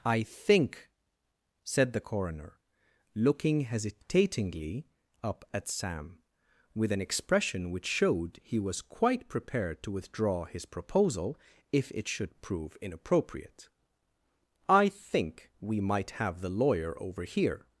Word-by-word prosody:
"I 115 -1 +3
think," 155 - +3 0.7
said 130 -2 +3
the 110 - -1
coroner, 85 -8 -6 0.5
looking 145 +6 +3
hesitatingly 105 - 0 0.4
up - - -5
at - - -4
Sam, 80 0 -5 0.5
with 110 0 0
an 100 -1 +1
expression 95 - +1
which 90 0 -6
showed 85 -1 +2
he 115 - -3
was 100 -4 -2
quite 240 +2 +1
prepared - - -4
to - - -6
withdraw 95 -2 -2
his 85 +1 -10
proposal 160 - +1 0.3
if 140 -2 +2
it 110 -1 -6
should - - -4
prove 80 -1 -6
inappropriate, - - -2 1.0
"I 200 +1 +9
think 195 - -3
we 105 +2 -2
might 100 0 0
have 90 0 -3
the 95 - -4
lawyer 85 -5 +1
over 90 -2 -7
here. 90 - -1
105 Hz, 125 wpm, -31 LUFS, 90-135 Hz, 1.0 s, I